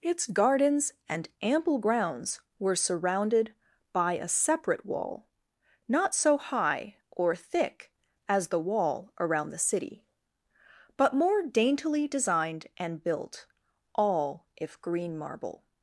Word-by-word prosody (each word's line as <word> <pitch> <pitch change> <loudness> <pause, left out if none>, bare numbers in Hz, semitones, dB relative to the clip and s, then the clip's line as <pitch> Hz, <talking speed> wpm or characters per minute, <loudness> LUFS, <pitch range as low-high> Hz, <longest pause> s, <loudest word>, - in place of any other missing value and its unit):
Its 345 -1 0
gardens 275 +7 +4
and 160 +1 -5
ample 305 - +2
grounds 225 0 -1 0.2
were 190 -4 0
surrounded 195 +5 +2 0.4
by 175 -1 +2
a 170 - -5
separate 315 - +2
wall, - - -6 0.6
not 345 +11 +2
so 300 -2 +5
high 205 -6 -1 0.2
or 175 -2 +1
thick 320 - -3 0.3
as 195 -4 +1
the 170 - 0
wall 195 +1 -1
around 160 -3 0
the - - -12
City, - - -1 0.9
but 275 -1 +4
more 370 +8 +4
daintily 295 +3 +1
designed 160 - 0
and 165 -3 -6
built 170 -1 -5 0.5
all 170 -8 0
if 155 -1 -10
green 170 -1 -4
marble. 150 - -10
210 Hz, 120 wpm, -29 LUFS, 170-285 Hz, 0.9 s, so